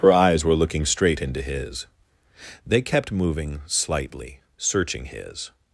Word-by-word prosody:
Her 95 - +9
eyes 90 -3 +5
were 80 -1 +4
looking 80 -1 0
straight - - +3
into 65 -1 -5
his. 70 0 -7 0.8
They 115 +2 +3
kept 140 +1 -1
moving 80 -6 -3
slightly, 70 -5 -2 0.2
searching - - -1
his. - - -11
80 Hz, 135 wpm, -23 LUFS, 70-90 Hz, 0.8 s, Her